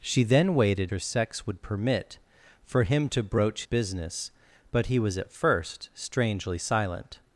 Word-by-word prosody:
She 130 - +3
then 145 - +5
waited 100 -7 +3
her 95 +1 -5
sex 115 +9 -2
would 100 -4 -6
permit, 110 +1 -2 0.4
for 125 -1 +2
him 145 +4 +2
to 125 -2 0
broach 110 +1 0
business, 95 -8 -3 0.4
but 120 -1 +1
he 125 -1 +2
was 105 -5 0
at 95 - -6
first - - 0
strangely 100 -8 -2
silent. 100 -2 -2
110 Hz, 155 wpm, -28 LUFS, 95-125 Hz, 0.4 s, then